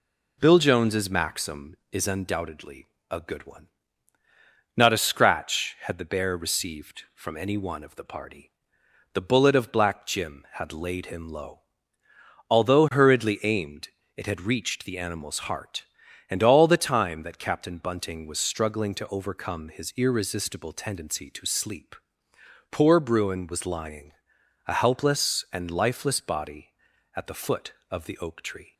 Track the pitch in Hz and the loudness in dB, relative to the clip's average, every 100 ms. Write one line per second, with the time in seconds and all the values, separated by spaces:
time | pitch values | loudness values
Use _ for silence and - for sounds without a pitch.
0 | _ _ _ _ 151 175 147 120 113 107 | _ _ _ _ 8 8 8 4 4 0
1 | 98 92 78 - - 73 71 - _ 98 | 0 -2 -2 -4 -8 -10 -14 -20 _ -4
2 | 101 98 90 85 82 78 73 67 - _ | -2 -4 -2 -4 -4 -12 -16 -18 -20 _
3 | _ 85 82 76 - - 82 _ _ _ | _ -10 -8 -12 -12 -20 _ _ _ _
4 | _ _ _ _ _ _ _ - 117 110 | _ _ _ _ _ _ _ 4 6 6
5 | - - 110 82 - - - - - 87 | 0 4 4 4 -2 -6 -6 -10 -10 -8
6 | 85 95 92 90 82 - 90 78 - - | -4 -2 -2 -4 -4 -4 -6 -10 -14 -20
7 | - _ - 78 95 104 95 78 73 - | -20 _ -12 -8 -4 -4 -4 -8 -12 -16
8 | - 78 69 73 _ _ _ _ _ _ | -12 -12 -14 -18 _ _ _ _ _ _
9 | _ 95 92 127 139 135 113 113 104 - | _ -8 4 6 6 4 2 2 2 0
10 | - 101 80 69 _ - 80 78 87 90 | -6 -6 -6 -12 _ -12 -10 -6 -6 -6
11 | - 85 82 78 67 - _ _ _ _ | -8 -12 -10 -12 -12 -16 _ _ _ _
12 | _ _ - _ _ 113 113 139 156 131 | _ _ -20 _ _ 4 6 6 6 6
13 | 135 127 110 104 107 110 76 73 - _ | 6 6 4 0 0 0 -2 -12 -20 _
14 | _ - 104 92 92 123 - - - 90 | _ -12 -6 -4 -2 -2 -2 -8 -8 -8
15 | 87 85 73 - - 76 - - _ _ | -6 -8 -8 -10 -6 -8 -8 -14 _ _
16 | _ - _ 95 113 143 160 170 - 123 | _ -20 _ 2 6 8 6 4 2 0
17 | 92 78 82 - - 85 - 87 90 90 | 0 -4 -10 -8 -6 -6 -6 -8 -6 -6
18 | - 80 78 76 - - 110 110 104 98 | -8 -10 -10 -6 -6 -2 -2 -2 -4 -6
19 | 101 98 98 92 - 85 78 - 80 - | -6 -6 -6 -8 -8 -8 -10 -12 -10 0
20 | 127 117 95 107 - 92 80 - 110 92 | 0 2 -2 -4 -6 -8 -12 -10 -8 -8
21 | 76 - 71 - - - 107 85 _ - | -8 -10 -10 -10 -6 -4 -4 -10 _ -20
22 | _ _ _ _ - - _ - 151 170 | _ _ _ _ -20 -20 _ 4 6 6
23 | 131 113 101 92 87 87 92 82 80 76 | 4 2 2 -2 -6 -6 -6 -6 -8 -14
24 | 71 _ _ _ _ _ - 87 120 127 | -20 _ _ _ _ _ -6 2 2 2
25 | 143 143 - - - 92 87 85 113 127 | 0 0 -2 -4 -6 -8 -4 0 0 0
26 | - - - 78 76 76 _ _ _ _ | -4 -4 -4 -6 -6 -14 _ _ _ _
27 | _ - - 82 - 127 - _ _ 90 | _ -12 -12 -10 -4 -4 -6 _ _ -10
28 | 80 98 82 - - - - | -8 -10 -10 -10 -14 -14 -20